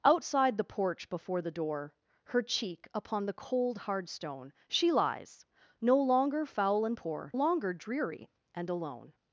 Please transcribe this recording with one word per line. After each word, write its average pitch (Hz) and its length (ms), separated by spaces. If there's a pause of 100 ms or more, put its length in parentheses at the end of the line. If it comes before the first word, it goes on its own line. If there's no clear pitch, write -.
Outside 269 540
the 208 60
porch - 460
before 180 340
the 165 80
door, 151 420 (320)
Her 247 160
cheek 196 500
upon 208 360
the 202 60
cold, 247 460
hard 190 300
stone, 139 420 (160)
She - 240
lies, 160 540 (340)
no 240 160
longer 277 480
foul 208 420
and 226 120
poor, 151 380
Longer 269 420
dreary 214 560 (240)
and 175 160
alone. 147 440 (200)